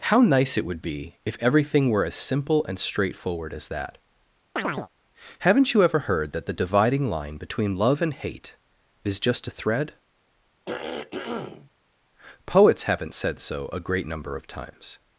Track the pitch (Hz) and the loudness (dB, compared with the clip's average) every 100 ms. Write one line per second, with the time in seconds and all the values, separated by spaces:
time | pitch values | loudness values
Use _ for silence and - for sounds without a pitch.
0 | - 226 226 135 135 - 80 85 165 71 | 4 6 6 6 4 0 -2 -6 -6 -8
1 | 69 _ - - 123 151 147 147 135 104 | -10 _ -8 0 2 2 2 2 2 2
2 | 85 - - 139 139 156 - 92 - - | 0 -2 -2 -2 0 -2 0 -4 -4 -2
3 | 95 - 92 87 80 76 - 76 69 _ | -2 -2 -6 -6 -6 -8 -8 -6 -8 _
4 | _ _ _ _ _ - 190 143 110 _ | _ _ _ _ _ -8 -6 -8 -10 _
5 | _ _ - - 175 226 262 214 175 151 | _ _ -20 0 4 6 6 6 4 2
6 | - 87 78 101 - 90 90 101 113 139 | 0 0 0 -4 -6 -2 2 4 4 2
7 | 135 80 73 76 90 - 104 92 110 147 | 0 -2 -6 -10 -8 -2 -2 2 2 2
8 | 170 139 92 - - _ _ _ _ _ | -2 -2 -8 -10 -18 _ _ _ _ _
9 | 104 98 123 123 - - 110 117 151 _ | -4 0 0 -2 -6 -6 -2 -2 -4 _
10 | _ _ _ _ _ _ - - 156 - | _ _ _ _ _ _ -10 -8 -8 -10
11 | - - - 233 - - 143 _ _ _ | -10 -10 -8 -8 -8 -16 -20 _ _ _
12 | _ _ - - - 185 202 110 - 90 | _ _ -20 -18 2 6 6 6 0 -2
13 | 80 - 92 76 - 71 69 92 87 92 | -2 -2 -2 -4 -6 -6 -6 -6 -4 -4
14 | 80 80 76 69 - - 64 _ - - | -4 -8 -8 -10 -10 -12 -14 _ -16 -16
15 | _ | _